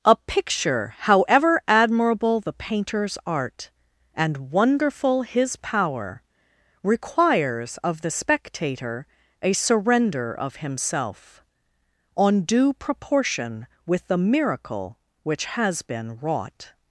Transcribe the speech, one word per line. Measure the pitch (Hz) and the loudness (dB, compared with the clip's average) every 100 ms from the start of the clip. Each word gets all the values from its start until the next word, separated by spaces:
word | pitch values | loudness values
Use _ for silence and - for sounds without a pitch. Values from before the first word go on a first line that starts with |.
A | 214 | 6
picture, | 226 - - - - 160 123 104 - | 4 2 -4 -2 -4 -2 -2 -4 -6
however | - 196 - 262 330 330 - | 4 4 6 4 4 0 2
admirable | 214 226 226 233 220 226 226 | 4 4 2 0 0 0 0
the | 185 | -4
painter's | - - 214 196 214 202 - - | -10 -6 -4 -2 -4 -4 -6 -4
art, | 156 127 - - _ _ _ _ | -4 -4 -10 -20 _ _ _ _
and | - 160 139 131 | -2 -2 -2 -2
wonderful | 170 240 277 294 - 269 262 | 2 2 2 0 0 0 0
his | 240 240 254 - | 0 -2 -2 -4
power, | - 214 175 127 98 - _ _ _ _ _ _ | -4 -2 -2 -4 -8 -12 _ _ _ _ _ _
requires | 185 226 - - 339 220 139 117 120 - | -2 -2 -2 2 4 4 0 -4 -8 -6
of | 170 160 | -4 -4
the | 165 | -4
spectator | - - 302 - - 151 131 123 117 - _ _ _ | -4 0 -2 -2 -6 -6 -4 -8 -8 -12 _ _ _
a | 185 | -2
surrender | 196 - 226 202 240 233 143 117 | 0 2 2 4 4 2 0 -4
of | - 135 | -6 -8
himself, | - 147 131 - 156 113 92 - - _ _ _ _ _ _ _ - | -8 -8 -4 -4 -4 -4 -8 -20 -20 _ _ _ _ _ _ _ 2
on | 202 202 | 4 4
due | 165 233 277 | 2 2 2
proportion | 269 - 277 - 285 254 - 120 110 117 _ | 0 -6 -8 0 0 0 -4 -6 -10 -14 _
with | - 175 _ | -2 -2 _
the | 180 | 0
miracle | 185 285 269 139 - 107 92 - _ _ | 2 2 0 -4 -6 -8 -8 -12 _ _
which | 156 151 | -6 -4
has | - - 214 175 | -4 -2 -2 -2
been | - 117 113 113 | -8 -8 -8 -8
wrought. | 151 143 95 _ - _ _ | -4 -4 -6 _ -20 _ _